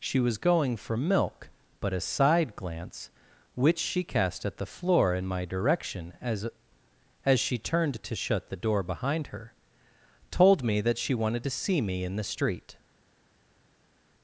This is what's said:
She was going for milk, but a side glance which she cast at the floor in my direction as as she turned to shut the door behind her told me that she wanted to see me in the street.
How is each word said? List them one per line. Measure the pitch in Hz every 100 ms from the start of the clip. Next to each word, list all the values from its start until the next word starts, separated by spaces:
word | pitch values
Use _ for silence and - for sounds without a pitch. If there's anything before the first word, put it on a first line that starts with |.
She | - 135
was | 123 110
going | 175 170 139 117
for | - 113
milk, | 156 190 90 - - _ _ _
but | 101
a | 92
side | - - 139 170 147
glance | - 92 82 87 - - _ _ _ _
which | - 135 -
she | - 185
cast | 175 117 92 - 104
at | -
the |
floor | 95 - 175 170 95
in | 90 92
my | 92
direction | 90 92 113 175 - 95 85 -
as | 123 107 104 _ _ _ _ _ _ _
as | - 131
she | - 123
turned | - 170 160 123
to | -
shut | 110 - 104 -
the |
door | 92 110 104
behind | 90 87 131 160 147
her | - 110 _ _ _ _ _ _ _ _
told | - 190 185
me | 123 104
that | 104 117
she | -
wanted | 120 110 120
to | 131
see | - - 180
me | 101 92
in | 90 101
the |
street. | 101 - 135 90 - - _ _ _ _ _ _ _ _ _ _ _ _ _ _